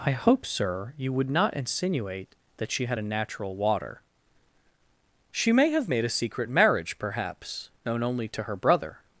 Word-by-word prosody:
I 140 - +2
hope, 235 - +4
sir, 100 +5 -2
you 130 -1 -3
would 135 +1 0
not 180 +10 +2
insinuate 120 - -2 0.3
that - - -6
she 125 - 0
had 125 -1 -2
a 110 - -4
natural 105 -2 -4
water?"" 105 -1 -1 1.3
She 230 - +3
may 275 +6 +6
have 315 -4 0
made 115 -2 +1
a 120 - -1
secret 115 -2 -1
marriage, - - +4
perhaps, - - -6
known 115 0 -2
only 120 -2 -2
to - - -6
her - - -6
brother." - - +2
120 Hz, 170 wpm, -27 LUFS, 105-140 Hz, 1.3 s, may